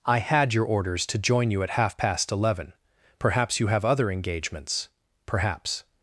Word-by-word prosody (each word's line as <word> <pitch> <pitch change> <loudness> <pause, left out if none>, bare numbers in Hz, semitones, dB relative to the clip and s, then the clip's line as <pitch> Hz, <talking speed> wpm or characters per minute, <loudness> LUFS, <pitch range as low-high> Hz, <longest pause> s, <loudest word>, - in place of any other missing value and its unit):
"I 120 0 +4
had 140 0 +3
your 110 0 +3
orders 95 -5 -1
to 115 - -2
join 120 +2 +3
you 95 -1 0
at 95 - -3
half - - 0
past - - 0
eleven. 105 -1 -1 0.5
Perhaps 120 -1 +2
you 115 - +1
have 110 0 +1
other 135 -3 +3
engagements?" 90 -3 -4 0.4
"Perhaps." - - -2
110 Hz, 170 wpm, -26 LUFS, 95-120 Hz, 0.5 s, I